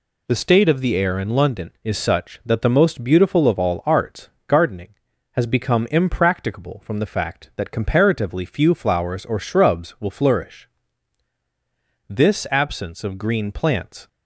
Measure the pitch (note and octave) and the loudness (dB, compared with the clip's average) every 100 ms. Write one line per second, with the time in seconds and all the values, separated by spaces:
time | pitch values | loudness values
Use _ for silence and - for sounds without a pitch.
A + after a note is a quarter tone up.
0 | _ _ - A#2+ - F3+ F#3+ C3+ C3 F#2 | _ _ -4 -4 2 4 4 2 0 0
1 | F#2+ F#2 G2 B2 C#3+ A2+ E2 _ A2 G#2 | 0 -2 -2 0 0 -2 -10 _ -6 -4
2 | - F2+ - - - A2+ A#2+ B2+ D#3+ - | 0 0 -2 -18 -2 0 2 4 2 0
3 | A#2+ E3 F#3+ F3 C3+ F#2+ F2+ F2 - D3+ | 2 4 4 4 2 2 -2 -2 0 0
4 | - - - _ _ D3+ E3 F2+ - _ | -2 -14 -20 _ _ 2 2 -4 -16 _
5 | _ _ _ - A#2 A#2+ - A#2 A#2 D#3+ | _ _ _ -4 -2 -2 0 0 2 0
6 | F3+ - E3+ F#3 A#2+ - F2 G2 - G#2+ | 0 2 0 0 -6 -8 -14 -16 -8 -6
7 | G#2 G2 E2 - - - G2+ - G#2+ D#3 | -4 -4 -6 -10 -14 -8 -6 -4 0 2
8 | G3+ D#3 G2 F#2 F2+ - D#3 E3+ A2 F2 | 2 0 -4 -6 -8 0 2 2 0 0
9 | F2 F#2 - G#2+ - F#3 E3 F2 F2 - | -2 -6 -6 -6 -2 2 2 2 -8 -8
10 | G2+ - C#3 G#2 D#2+ - _ _ _ _ | -10 0 0 0 -4 -18 _ _ _ _
11 | _ _ _ _ _ _ _ _ _ _ | _ _ _ _ _ _ _ _ _ _
12 | _ G2+ E3+ G3+ - C3+ D3 - F2 - | _ 2 2 2 -2 -2 -2 -6 -10 -8
13 | G2+ F#2+ G#2+ A#2 G#2 - D#3+ G#2 - - | -8 -4 -2 -2 -4 -2 0 0 -4 -18
14 | - _ | -20 _